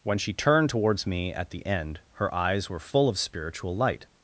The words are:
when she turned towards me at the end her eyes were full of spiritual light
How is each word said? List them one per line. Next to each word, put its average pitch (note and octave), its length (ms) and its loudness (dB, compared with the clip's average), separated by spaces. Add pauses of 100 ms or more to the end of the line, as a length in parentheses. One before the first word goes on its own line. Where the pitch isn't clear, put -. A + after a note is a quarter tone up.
when G#2 140 2
she G#2 160 -2
turned D3+ 360 4
towards G#2+ 380 2
me F2+ 280 -2
at E2+ 160 -6
the - 160 -12
end D#2+ 340 -4 (140)
her - 200 -2
eyes F2+ 360 0
were E2+ 100 -6
full C#3 300 4
of G2 100 -2
spiritual F2+ 560 -6
light G#2+ 300 -2 (180)